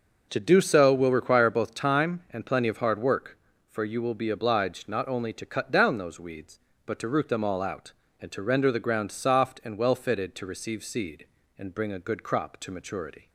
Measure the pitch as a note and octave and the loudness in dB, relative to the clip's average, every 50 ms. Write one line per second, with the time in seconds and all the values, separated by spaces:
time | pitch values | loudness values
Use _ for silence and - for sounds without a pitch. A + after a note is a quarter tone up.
0 | _ _ _ _ _ _ - A#2+ G2+ - F3 G3 F3+ - - D3+ C#3 C3+ C3+ C3 | _ _ _ _ _ _ -6 -6 4 6 6 6 6 6 6 8 8 8 6 6
1 | C3 C3 B2+ A#2+ - - B2+ B2 A#2 A2+ G2+ A#2 G#2+ - - - - C#3 C#3 C#3+ | 4 4 2 2 2 4 4 6 6 6 4 2 -2 -2 -4 -4 -2 0 2 2
2 | D#3 E3+ F3+ F3 - _ - A2+ G#2+ - C3+ B2+ A#2+ A2+ G#2 - A#2 A2+ G#2+ G#2 | 0 0 -4 -8 -10 _ -12 -10 -4 -2 0 2 2 0 0 0 0 0 0 0
3 | A2+ C3+ A#2 E2 - - - _ _ _ _ _ _ _ _ - G#2+ G#2+ A2 A#2+ | 2 0 0 0 -2 -12 -20 _ _ _ _ _ _ _ _ -6 -4 -2 -2 -4
4 | A#2 A#2+ A#2 G#2 A2+ G#2+ G#2 F2+ G#2+ A#2+ A#2 G#2 G2 F#2 E2+ - - - G#2 A#2 | -2 -4 -4 -2 -2 -2 -2 0 2 2 2 2 2 0 -4 -8 -10 -6 -4 -4
5 | C3 C3+ C3 A#2+ A#2 A2+ G#2+ - - _ - C3+ - - B2+ F3+ A3+ A3 C#3+ G#2 | -4 -2 -4 -4 -4 -6 -8 -10 -12 _ -6 -6 -4 0 2 2 4 2 0 -2
6 | F#2 E2+ E2 - E2+ E2+ D#2+ D#2 D#2 - - _ _ _ _ _ _ - A2 - | -6 -8 -10 -12 -12 -12 -12 -12 -16 -20 -20 _ _ _ _ _ _ -10 -6 -4
7 | - A2+ C3+ D#3 C#3+ - B2 A2 G#2+ G#2 F#2+ F#2 F#2+ F#2 D2+ - _ - _ _ | -4 0 0 0 0 0 -2 0 0 0 0 0 -2 -4 -6 -8 _ -20 _ _
8 | _ _ _ _ - F2 - G#2+ G2 A2 B2+ C#3 C3+ C3+ A#2 A2+ F#2 A#2+ A2+ G#2+ | _ _ _ _ -14 -12 -10 -6 -2 0 0 2 2 2 0 0 -2 0 0 0
9 | G#2+ F#2+ - - - C3+ C3 C3 C3 - - - _ A#2+ G#2 G2 A#2 B2+ B2+ - | -2 -4 -8 -4 0 4 4 4 4 2 -4 -16 _ -12 -6 0 2 2 0 0
10 | - C3 A2+ G2 F#2+ F2 _ - G2 F#2 F2+ - - A2+ A2+ G#2 - - - B2+ | 0 -2 -2 -2 -2 -6 _ -10 -10 -10 -10 -8 -6 -8 -8 -8 -8 -8 -6 -6
11 | G2+ E2 D2+ D#2 - _ _ _ _ _ _ - G2+ F#2+ F2+ - G#2+ G#2 G2+ F#2 | -6 -6 -8 -14 -20 _ _ _ _ _ _ -12 -12 -10 -6 -6 -6 -4 -6 -8
12 | - - A2 F#2+ _ - B2+ A2+ E2 - - _ - - F#2 E2+ - - A2 F#2+ | -6 -6 -6 -6 _ -2 -2 -2 -2 -6 -12 _ -14 -12 -12 -12 -10 -8 -8 -8
13 | D#2+ C#2+ - - _ _ | -8 -8 -12 -18 _ _